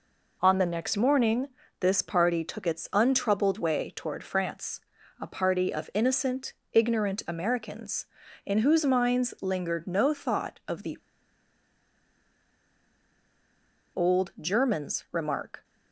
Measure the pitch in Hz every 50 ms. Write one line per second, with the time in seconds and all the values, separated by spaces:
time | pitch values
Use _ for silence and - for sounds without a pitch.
0 | _ _ _ _ _ _ _ _ - 185 190 190 185 175 170 170 165 - - 196
1 | 220 269 294 269 240 220 226 247 262 - _ _ - _ _ _ - 185 196 -
2 | - - - 180 170 175 175 165 165 - - 214 - 170 160 - - - - 202
3 | 233 262 269 - - 233 208 196 208 196 190 220 190 160 156 - 135 - - -
4 | - 160 151 147 175 - - 190 190 160 - - - - - - _ _ _ _
5 | - - _ _ 156 160 - - 190 185 185 180 185 180 - - - - - 214
6 | 226 262 262 - - 262 254 262 262 - - _ _ _ - 226 220 233 226 220
7 | 208 196 190 - - - 170 165 170 220 247 233 240 - - - - 196 - -
8 | - _ _ - - - - - _ - 202 214 214 285 320 320 302 277 262 247
9 | 240 247 247 247 247 - - _ - 185 190 185 180 170 170 165 165 - 175 190
10 | 240 294 302 - - - 220 123 104 104 - - _ - 175 - - 170 - -
11 | _ _ _ _ _ _ _ _ _ _ _ _ _ _ _ _ _ _ _ _
12 | _ _ _ _ _ _ _ _ _ _ _ _ _ _ _ _ _ _ _ _
13 | _ _ _ _ _ _ _ _ _ _ _ _ _ _ _ _ _ _ _ 165
14 | 175 180 185 185 185 180 _ - 151 - 185 233 269 262 196 156 147 147 - -
15 | - _ - 170 156 151 139 120 113 - - - _ _ _ _ _ _